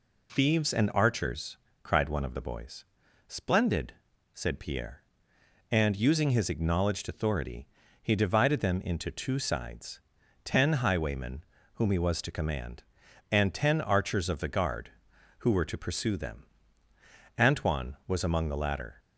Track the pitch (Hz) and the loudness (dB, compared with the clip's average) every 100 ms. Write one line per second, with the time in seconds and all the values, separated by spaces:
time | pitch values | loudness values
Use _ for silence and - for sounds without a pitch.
0 | _ _ _ - 139 160 151 - 104 101 | _ _ _ 0 2 2 0 0 2 4
1 | 113 - 67 58 - - _ _ - 87 | 2 2 -4 -4 -10 -16 _ _ 0 2
2 | 69 76 67 65 67 57 58 - _ _ | 2 -2 -2 -6 -8 -10 -12 -18 _ _
3 | _ _ _ - - 196 240 90 62 - | _ _ _ -12 0 2 4 0 -2 -12
4 | _ _ _ - 87 69 - 67 57 - | _ _ _ -4 -4 -4 -6 -6 -6 -14
5 | _ _ _ _ _ _ _ 113 107 98 | _ _ _ _ _ _ _ 2 2 2
6 | 120 156 151 120 92 78 82 85 101 104 | 2 2 2 2 0 0 0 2 2 -2
7 | - - 110 95 64 60 - _ _ _ | -8 -4 -2 0 -4 -10 -16 _ _ _
8 | - 104 101 107 127 147 98 90 90 85 | -2 0 2 4 2 2 0 0 -2 -4
9 | - - - 135 - 69 58 58 - - | -4 -6 -4 -4 -2 -4 -4 -14 -16 -18
10 | _ _ _ _ - 131 143 147 123 90 | _ _ _ _ 0 2 4 2 2 2
11 | 76 69 62 69 - _ _ - 107 92 | 0 -2 -6 -8 -12 _ _ -2 2 2
12 | 87 85 - - 78 71 60 58 _ _ | 2 0 -4 -4 -2 -2 -6 -14 _ _
13 | - - _ 104 98 - 147 160 - 101 | -20 -20 _ 2 2 2 2 2 2 2
14 | - 104 87 76 78 101 85 57 - - | 2 -2 -2 -2 -2 0 -2 -4 -10 -20
15 | _ _ - _ 123 95 80 - - - | _ _ -20 _ 2 2 0 -4 -6 -4
16 | 117 98 64 53 - _ _ _ _ _ | -2 -2 -6 -10 -20 _ _ _ _ _
17 | - - - - 120 143 92 71 64 69 | -20 -20 -16 2 4 4 0 0 -4 -10
18 | - 92 90 82 80 71 73 69 57 - | -2 0 2 2 0 -2 -2 -4 -8 -16
19 | _ | _